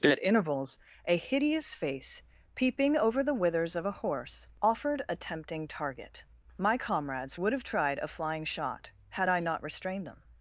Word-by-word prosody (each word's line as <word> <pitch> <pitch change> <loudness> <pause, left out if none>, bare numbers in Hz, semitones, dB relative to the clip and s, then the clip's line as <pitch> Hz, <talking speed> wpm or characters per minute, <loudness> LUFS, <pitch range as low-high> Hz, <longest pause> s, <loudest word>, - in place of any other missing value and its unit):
At 145 - +7
intervals 150 -10 +3 0.3
a 175 - +5
hideous 295 - +1
face 135 - -1 0.3
peeping 275 +3 +3
over 255 +1 +4
the 290 0 +1
withers 170 -5 +2
of 170 - -2
a 200 - +1
horse, - - -4
offered 270 +7 +2
a 175 - -1
tempting 160 -2 -6
target. 145 -3 -7 0.3
My 210 +5 +4
comrades 135 - -2
would 195 +5 +1
have 270 -3 -1
tried 140 -1 +1
a - - -2
flying 155 -1 -4
shot 145 - -3 0.2
had 185 - 0
I 180 -1 +5
not 165 -3 -1
restrained 185 +4 -4
them. - - -16
175 Hz, 165 wpm, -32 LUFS, 155-230 Hz, 0.3 s, At